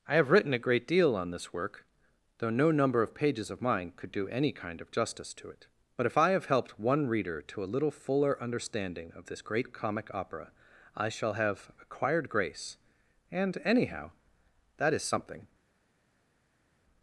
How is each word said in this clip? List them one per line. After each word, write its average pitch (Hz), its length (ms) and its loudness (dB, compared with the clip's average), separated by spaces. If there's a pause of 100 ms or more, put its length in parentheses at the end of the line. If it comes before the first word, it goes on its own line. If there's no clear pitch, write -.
I 135 80 0
have 143 160 6
written 160 220 6
a 120 60 0
great 120 280 2
deal 165 280 4
on 87 160 -2
this - 220 -8
work, 90 320 -6 (540)
though 117 100 0
no 135 220 4
number 135 320 4
of 101 100 -4
pages 117 380 -2
of 92 100 -8
mine 101 340 0
could 95 160 -12
do 101 160 -2
any 131 240 0
kind 85 300 -10
of 82 100 -16
justice - 440 -4
to - 140 -14
it; - 200 -18 (300)
but 120 80 0
if 117 120 2
I 160 120 6
have 190 160 0
helped - 340 0
one 135 280 2
reader 90 340 -2
to - 220 -8
a 95 100 -4
little 143 180 0
fuller 139 500 0
understanding 98 720 -6
of 90 140 -18
this - 160 -10
great 113 320 -4
comic 107 420 -4
opera - 380 -8 (420)
I 107 140 -2
shall 110 240 -2
have 104 480 -2
"acquired 139 480 -2
grace," - 480 -2 (520)
and, 190 360 -2
anyhow, 82 460 2 (680)
that 151 160 2
is 104 100 0
something. 110 460 -4 (1500)